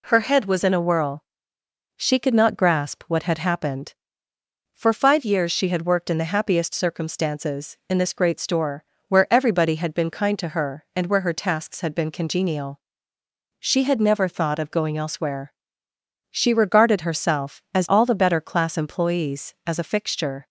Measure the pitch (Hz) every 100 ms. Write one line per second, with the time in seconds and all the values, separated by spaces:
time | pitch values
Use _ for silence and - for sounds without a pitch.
0 | - 226 214 277 196 185 190 185 170 170
1 | 143 143 _ _ _ _ _ _ _ _
2 | - 254 269 226 220 - 180 156 143 -
3 | - 160 - 156 175 175 147 135 143 _
4 | _ _ _ _ _ _ _ _ 226 220
5 | 269 302 214 196 170 - 185 175 165 175
6 | - 165 160 202 220 170 165 - 175 -
7 | 160 - 156 147 151 143 - - _ 185
8 | 180 - 175 160 - 165 151 143 _ _
9 | _ 190 185 247 247 175 165 156 170 160
10 | 165 - 208 208 165 165 143 135 _ -
11 | 175 196 180 165 190 160 - - 170 151
12 | 160 - 160 175 185 151 139 143 _ _
13 | _ _ _ _ _ _ - 262 262 254
14 | 208 208 185 - 156 151 151 165 156 156
15 | 156 - 151 139 139 _ _ _ _ _
16 | _ _ _ - 240 226 202 214 226 202
17 | 165 160 - 151 139 - _ 185 180 202
18 | 247 196 185 165 - 175 165 - 151 -
19 | 170 175 151 139 - _ - 156 - 208
20 | - - 147 135 -